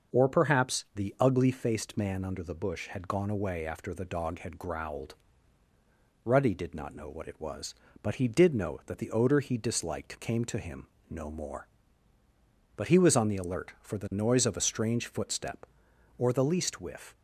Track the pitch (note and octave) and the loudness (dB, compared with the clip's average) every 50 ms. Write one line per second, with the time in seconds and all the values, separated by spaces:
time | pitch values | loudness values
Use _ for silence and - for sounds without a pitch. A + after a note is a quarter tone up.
0 | _ _ - B2 C3 C3 - F3 D#3 C3 D3+ B2+ C3 C3 - - - _ _ G#2 | _ _ 4 4 4 6 6 2 4 6 4 4 4 2 -2 -6 -6 _ _ -6
1 | G2 G2 - - B2+ C3+ C3 B2+ C3 C3 B2+ - - A#2+ A2 G#2+ - - - - | -6 -6 2 4 4 6 6 6 4 2 2 0 -2 0 0 0 -4 -4 -4 -2
2 | G#2 G2 F#2+ F#2+ F#2+ F#2+ F#2+ F#2 E2+ D#2 D#2+ D#2 A2 G2 E2 - - - - G2 | -2 -2 -2 -4 -4 -4 -6 -6 -6 -8 -8 -6 -4 -6 -6 -6 -10 -10 -10 -12
3 | F2+ - G#2 G2 G2+ G2+ G#2+ G2 G2+ G2 F2 E2+ D#2+ D#2+ D#2+ - - G2+ E2+ E2+ | -8 -4 -4 -2 -2 -2 -2 -2 -2 -2 -2 -4 -4 -6 -6 -6 -8 -10 -8 -8
4 | F#2 - F2+ E2+ E2 E2 E2+ E2 - F2 E2 D#2+ - F2+ E2 D#2+ D#2+ D#2 D2 C#2+ | -8 -6 -4 -4 -2 -4 -4 -6 -10 -12 -10 -8 -8 -6 -6 -4 -6 -6 -6 -8
5 | - - - _ _ _ _ _ _ _ _ _ _ _ _ _ _ _ _ _ | -10 -12 -14 _ _ _ _ _ _ _ _ _ _ _ _ _ _ _ _ _
6 | _ _ _ _ _ A2+ B2 C#3 C#3 A#2+ F#2 - F2+ D#2 - - D2 D2 D2 D2+ | _ _ _ _ _ 4 4 4 4 4 0 0 -6 -8 -6 -10 -10 -10 -10 -12
7 | D#2 D2+ D2 D#2 D#2 - - _ D#2 D2+ C#2 C#2+ - - - _ _ - _ - | -14 -12 -12 -12 -12 -12 -10 _ -10 -10 -8 -10 -12 -14 -14 _ _ -20 _ -4
8 | - G#2+ - - C3 A#2+ G#2+ - F3 F3+ C#3+ A2 F2+ D#2+ C2+ - - - F2 - | -4 -4 0 0 0 2 6 8 6 8 6 2 -2 -2 -4 -8 -10 -10 -6 -6
9 | A#2 A2+ - A2 A#2+ B2+ C#3+ D3 C3+ - B2+ A2+ - A#2+ G#2+ - - E2 D2 C#2 | -6 0 2 4 4 6 4 4 2 0 -4 -2 -2 -2 -2 -2 -4 -4 -6 -6
10 | - _ - - - - A2+ A#2 A#2+ - - D#2+ - E2+ C#2+ C2 B1 _ _ _ | -8 _ -16 -10 -4 -2 -2 0 -2 -2 -4 -6 -6 -8 -10 -12 -14 _ _ _
11 | _ _ D#2+ D#2+ D#2 D2+ D#2 D#2+ D2+ C#2 C#2 C2+ - _ _ _ _ _ _ _ | _ _ -10 -10 -8 -8 -8 -8 -8 -8 -8 -10 -12 _ _ _ _ _ _ _
12 | _ _ _ _ _ _ _ _ _ _ _ _ _ _ _ - G#2 A2 D#3+ F#3 | _ _ _ _ _ _ _ _ _ _ _ _ _ _ _ -6 2 6 6 8
13 | F3+ D#3+ B2+ B2+ A2 G#2+ G2+ F#2+ F2+ E2+ F2+ E2 - - - _ _ - A2+ G2+ | 8 8 6 6 4 2 0 -2 -4 -4 -4 -6 -6 -10 -18 _ _ -8 -6 -6
14 | G#2 G2 F#2+ G2+ G#2 A#2 B2 C3 - A#2+ F2+ - - - - - A2+ A2 A#2 A#2+ | -4 -4 -2 0 2 2 4 4 2 2 0 0 -4 -4 -2 -2 -2 0 0 -2
15 | - - - - G2+ - - - - A#2+ - _ - _ _ _ _ _ _ _ | -4 -4 -6 -6 -6 -4 -6 -6 -6 -8 -10 _ -18 _ _ _ _ _ _ _
16 | _ _ _ - B2 B2 B2 C#3 C3 C#3+ F#3 F3+ - - - - F2+ D2+ C2 - | _ _ _ 0 0 2 2 2 2 2 2 0 -2 -4 -6 -8 -12 -12 -12 -12
17 | - - - _ | -18 -20 -20 _